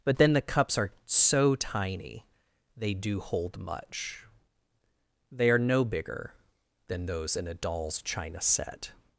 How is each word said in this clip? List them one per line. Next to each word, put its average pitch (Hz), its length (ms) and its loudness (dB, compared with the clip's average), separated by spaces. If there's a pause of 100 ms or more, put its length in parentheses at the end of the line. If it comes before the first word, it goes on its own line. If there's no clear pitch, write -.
But 135 140 2
then 151 160 8
the 143 80 4
cups - 360 0
are 104 160 0 (120)
so 139 500 4
tiny 95 680 -6 (500)
they 107 180 -2
do 98 260 -2
hold 90 380 -4
much. - 680 -10 (1040)
They 123 200 2
are 120 80 6
no 131 260 4
bigger - 500 -6 (540)
than 90 180 -4
those 82 300 -4
in 92 100 -4
a 85 80 -8
doll's 82 480 -4
china 82 400 -6
set. - 500 -2 (280)